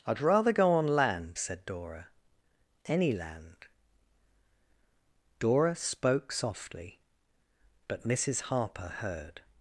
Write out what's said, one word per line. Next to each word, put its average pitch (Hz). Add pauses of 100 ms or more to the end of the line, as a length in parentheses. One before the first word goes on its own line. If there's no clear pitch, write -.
"I'd 113
rather 208
go 190
on 160
land," 101
said -
Dora. 85 (760)
"Any 165
land." 82 (1700)
Dora 147
spoke -
softly - (880)
but -
Missus 123
Harper 107
heard. 82 (180)